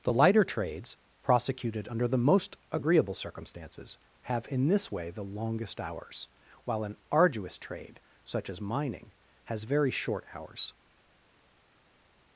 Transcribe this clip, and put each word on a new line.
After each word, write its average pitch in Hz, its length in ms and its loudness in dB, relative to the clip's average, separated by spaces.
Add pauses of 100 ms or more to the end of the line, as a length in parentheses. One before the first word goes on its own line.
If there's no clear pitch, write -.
The 123 100 2
lighter 185 300 6
trades, 87 540 -4 (240)
prosecuted 120 680 2
under 117 180 0
the 123 100 2
most 143 380 4 (160)
agreeable 135 440 2
circumstances, - 840 -8 (260)
have 120 260 -2
in 135 200 2
this 196 240 2
way 85 180 -4
the 101 140 -8
longest 110 560 -4
hours, - 480 -8 (340)
while 110 220 -2
an 104 100 -6 (160)
arduous 131 460 4
trade, - 420 -12 (240)
such - 260 -4
as 87 120 -6
mining, 110 520 -4 (320)
has 107 200 -6
very 139 260 2
short - 420 -4
hours. 82 400 -6 (1600)